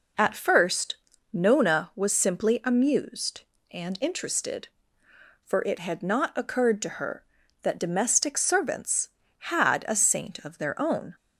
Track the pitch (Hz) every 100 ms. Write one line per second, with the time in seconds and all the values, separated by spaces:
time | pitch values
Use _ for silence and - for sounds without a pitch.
0 | _ - 214 - - 330 185 - - -
1 | _ _ _ 180 190 294 196 156 175 -
2 | 202 - 202 180 208 240 254 247 269 254
3 | - - - - _ _ _ 180 175 190
4 | 311 381 - - - - - _ _ _
5 | _ - - _ _ 190 202 190 175 170
6 | 175 226 339 - - 262 240 214 - -
7 | 147 - _ _ _ _ 196 - 170 180
8 | 233 - 302 - - 370 277 - - -
9 | - _ _ _ - 339 147 127 - 214
10 | - 151 - - 147 - 147 - 311 -
11 | - - _